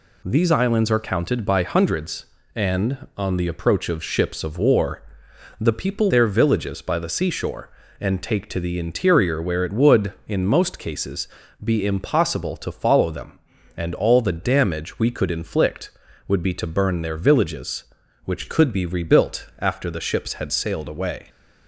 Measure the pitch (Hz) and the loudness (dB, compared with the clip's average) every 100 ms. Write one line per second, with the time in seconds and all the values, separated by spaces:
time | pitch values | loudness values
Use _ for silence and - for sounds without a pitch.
0 | _ _ - 131 175 135 123 113 110 110 | _ _ 0 2 4 4 4 2 2 0
1 | - 87 87 123 104 95 87 180 196 82 | 0 -4 -2 -2 0 0 2 2 2 0
2 | 78 - - _ _ 117 98 92 110 135 | -4 -12 -14 _ _ -2 0 0 -2 -4
3 | - - 98 92 85 82 123 101 - 80 | -10 -6 -2 0 -2 0 0 2 0 -6
4 | - - 90 - 80 82 113 113 73 73 | -4 -2 -2 -2 -6 -2 2 2 0 -6
5 | - - - - - - 113 110 190 196 | -14 -20 -20 -20 -20 0 0 0 -6 0
6 | 208 123 113 101 147 98 71 76 - 85 | 2 4 2 4 4 2 -2 -8 -4 -4
7 | 82 - 185 - 82 58 - - - - | -4 -4 -2 -2 -6 -6 -14 -20 -20 -6
8 | 104 92 - 107 - 95 87 87 82 - | -4 -2 -2 -4 -2 -4 -2 -4 -4 -2
9 | 185 156 90 80 85 90 90 104 143 117 | 2 4 2 -2 -2 -2 -2 4 6 6
10 | 101 - - 98 95 139 185 - - 73 | 4 -8 -4 -2 2 2 0 -4 -8 -8
11 | - 69 - - - _ 107 110 101 98 | -8 -8 -10 -14 -20 _ -2 0 0 -2
12 | - 156 170 95 80 78 - - 113 135 | 0 0 0 -2 -4 -6 -10 -4 2 4
13 | 85 76 60 - _ _ - - 85 - | 2 -4 -12 -20 _ _ -18 -6 -6 0
14 | 107 123 110 65 - 139 113 78 78 - | 4 4 4 -2 2 2 2 -2 -8 -2
15 | 113 120 85 82 82 151 143 - - _ | -2 0 -2 -2 -2 2 2 0 -18 _
16 | - - - 98 90 87 85 82 95 87 | -20 -20 -2 0 0 -2 -2 0 0 0
17 | 82 80 107 143 82 73 64 - _ _ | -4 0 4 4 2 -4 -8 -10 _ _
18 | _ _ - 90 - - 147 98 87 90 | _ _ -6 -6 -2 2 2 2 -2 -2
19 | 82 143 78 - - - 98 - 87 82 | 4 4 4 -4 -14 -4 -4 -2 -6 -6
20 | - - - - 73 - 107 90 78 76 | -4 -4 -4 -8 -4 -4 -2 -4 -6 -6
21 | 92 78 - _ _ _ | -6 -6 -14 _ _ _